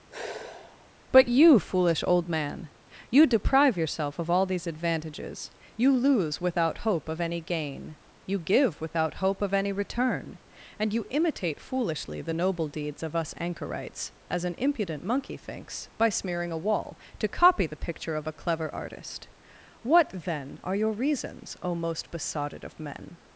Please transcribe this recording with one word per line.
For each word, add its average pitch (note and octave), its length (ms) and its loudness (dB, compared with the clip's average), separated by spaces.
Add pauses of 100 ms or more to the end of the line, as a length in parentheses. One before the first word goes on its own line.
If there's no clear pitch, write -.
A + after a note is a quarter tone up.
(1120)
But C4 160 10
you, B3+ 320 8
foolish F3 460 2
old F3 240 4
man! D3+ 400 -4 (420)
you C#4+ 140 8
deprive B3+ 520 4
yourself D3+ 420 -2
of E3 100 -2
all F#3 160 4
these F3+ 220 -2
advantages; D#3+ 840 -4 (260)
you B3+ 160 4
lose B3 480 2
without E3+ 460 0
hope F3+ 240 0
of D#3+ 100 -4
any E3+ 220 -2
gain; D3 560 -6 (300)
you G3 100 -2
give F#3+ 420 2
without D#3+ 360 -2
hope F#3+ 260 0
of F#3+ 100 0
any G3 200 0
return, G3 640 -2 (400)
and G#3+ 160 0
you A3 160 -2
imitate C4+ 500 0
foolishly D#3 640 -4
the D#3+ 140 -4
noble E3+ 340 0
deeds D3 360 -6
of D#3 120 -6
us E3 240 -2
anchorites, E3 720 -6 (180)
as F3 140 -2
an F3 140 -4
impudent G#3+ 480 -2
monkey A3 320 -2
thinks, - 500 -12 (100)
by A#3 120 4
smearing F3 420 -4
a E3 80 -4
wall, F3+ 400 -2 (200)
to G#3 100 0
copy F4 380 4
the - 100 -8
picture D#3+ 400 -4
of D3+ 100 -4
a D#3 60 -6
clever E3 420 -4
artist. - 540 -10 (540)
What, D#4 280 4 (140)
then, D3+ 360 -4
are F#3+ 140 -4
your G#3+ 160 0
reasons, - 720 -4
O F3+ 100 -2
most E3 380 -4
besotted D3+ 540 -6
of - 160 -12
men?" - 380 -10 (160)